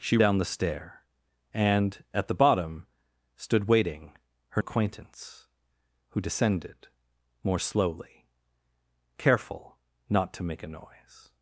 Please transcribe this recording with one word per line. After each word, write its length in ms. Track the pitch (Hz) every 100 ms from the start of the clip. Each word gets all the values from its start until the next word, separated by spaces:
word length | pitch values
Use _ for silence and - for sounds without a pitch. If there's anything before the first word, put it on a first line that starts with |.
She 140 | - 117
down 220 | 104 98
the 60 | 90
stair, 580 | - 90 73 80 - _ _ _ _ _
and 500 | 110 104 101 101 - -
at 160 | 101 -
the 60 |
bottom 540 | 92 139 107 82 80 - _ _ _ _ _
stood 320 | - 110 98
waiting 500 | 113 90 76 78 - _ _ _
her 140 | -
acquaintance, 920 | - 117 104 - - - - - _ _ _ _ _ _ _
who 100 | 110
descended 680 | 85 - 113 92 - - - _ _ _ _ _
more 160 | 98 92
slowly, 640 | - 107 92 80 - _ _ _ _ _ _ _ _ _ _ -
careful 640 | 139 123 - 101 - _ _ _ _
not 240 | 104 92
to 80 | -
make 200 | 90 78
a 40 | 85
noise. 640 | 78 76 - _ - - _